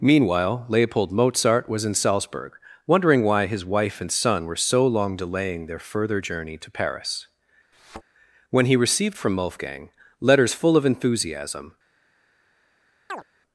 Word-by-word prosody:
Meanwhile 120 -5 +3
Leopold 110 -5 +1
Mozart 120 +2 +2
was 110 -1 -3
in 105 - -2
Salzburg 100 +1 -1 0.3
wondering 160 -7 +5
why 105 -1 +2
his 105 -1 -6
wife 100 +2 -2
and 90 -2 -8
son 95 -9 +1
were 85 - -8
so 125 +7 +3
long 105 -6 0
delaying 90 -2 -6
their 80 0 -10
further 105 -1 -4
journey 80 -3 -8
to - - -17
Paris. - - -5 1.2
When 130 -1 +3
he 130 - +5
received 195 - +2
from 100 -4 -2
Wolfgang 90 -2 -7 0.3
letters 130 -1 +5
full 165 -1 +3
of 145 - +1
enthusiasm 100 - -2
105 Hz, 135 wpm, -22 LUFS, 90-125 Hz, 1.2 s, wondering